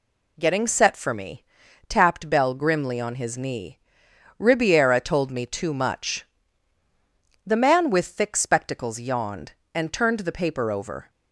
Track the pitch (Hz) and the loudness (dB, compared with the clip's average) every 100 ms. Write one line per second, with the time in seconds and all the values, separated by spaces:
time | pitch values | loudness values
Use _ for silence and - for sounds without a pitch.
0 | _ _ _ - 160 185 233 - 214 - | _ _ _ -2 0 0 -2 4 2 2
1 | - 110 92 80 _ _ _ _ _ 226 | -6 -6 -10 -14 _ _ _ _ _ 4
2 | 175 - 156 151 131 131 151 156 135 120 | 4 2 -2 0 2 0 -2 0 -2 -4
3 | 120 123 117 123 135 120 87 - _ _ | -6 -6 -8 -6 -8 -8 -12 -18 _ _
4 | _ _ _ _ 208 254 226 160 131 127 | _ _ _ _ 4 4 6 6 6 2
5 | - 147 135 127 123 - 170 139 127 - | 2 -2 0 -6 -8 -6 -6 -2 -2 -4
6 | - - _ _ _ _ _ _ _ _ | -8 -10 _ _ _ _ _ _ _ _
7 | _ _ _ _ - 220 262 349 330 185 | _ _ _ _ -2 2 4 4 4 0
8 | - - 208 - - 160 - 139 120 110 | -2 -4 -4 -2 0 0 0 -8 -8 -8
9 | 120 123 107 98 76 _ _ 165 160 - | -4 -4 -4 -8 -14 _ _ -6 -6 -2
10 | 226 226 170 - 170 147 113 101 101 65 | 0 0 -4 -2 -4 -2 -2 -4 -6 -12
11 | - _ _ | -14 _ _